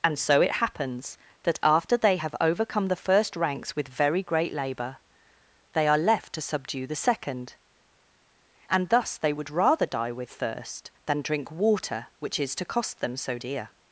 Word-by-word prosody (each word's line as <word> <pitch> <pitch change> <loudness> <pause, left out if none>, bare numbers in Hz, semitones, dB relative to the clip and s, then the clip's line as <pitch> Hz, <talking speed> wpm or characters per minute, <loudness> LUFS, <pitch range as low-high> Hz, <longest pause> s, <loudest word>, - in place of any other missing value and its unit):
And 165 -3 +3
so 145 0 +5
it - - +4
happens, 130 - -2 0.3
that 170 -1 +1
after 160 +9 +5
they 210 -5 +4
have 155 -3 -4
overcome 195 +4 +1
the 185 - +1
first 195 +2 +3
ranks 160 -5 -2
with 145 -2 -3
very 145 +8 +1
great 165 -1 0
labour, 135 -2 -4 0.8
they 155 -1 +3
are 150 0 +6
left 215 +8 +2
to 155 - -5
subdue 135 -3 -4
the 155 - -5
second, 130 - -1 1.1
and 185 0 +2
thus 240 +1 +3
they 150 -1 +1
would 145 -1 -7
rather 185 - +4
die 115 +1 -3
with 125 0 -8
thirst, - - -7 0.2
than 145 0 0
drink 150 0 -3
water 185 - 0
which - - -2
is 140 -2 -1
to 180 - -3
cost 235 +6 -3
them 125 - -3
so 130 -2 -3
dear. 130 +3 -6
155 Hz, 175 wpm, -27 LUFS, 135-185 Hz, 1.1 s, are